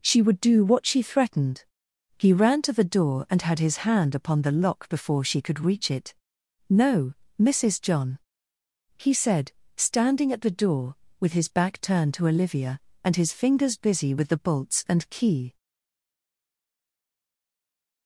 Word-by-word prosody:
She 240 - +5
would 215 -4 +2
do 230 -3 +5
what 245 +5 +3
she 265 - +3
threatened. 200 - -1 0.5
He 195 -2 +5
ran 225 +10 +4
to 285 - 0
the 220 - +3
door 165 -8 0
and 180 -2 +1
had 165 0 -1
his 160 -1 0
hand 200 -10 +1
upon 150 +2 -1
the 145 -1 -1
lock 170 +4 -1
before 150 -4 -2
she 140 +2 -1
could 160 +1 -5
reach 185 +2 -1
it. 130 -2 -7 0.5
"No, 195 - +3 0.2
Missus 225 -4 +2
John," 135 -8 -2 0.8
he 275 - +1
said, 195 - 0 0.3
standing 265 +4 +2
at 250 - -5
the 220 -6 -2
door, 145 - -1 0.2
with 180 -4 -1
his 170 -1 0
back 180 +2 -1
turned 165 -7 0
to 170 +1 -1
Olivia, 155 -6 -1 0.2
and 185 -2 +1
his 170 -3 +1
fingers 265 +3 +1
busy 160 -11 -1
with 150 0 -2
the 165 - +1
bolts 145 -4 -1
and 170 -2 0
key. 140 - -2
175 Hz, 155 wpm, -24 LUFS, 150-220 Hz, 0.8 s, She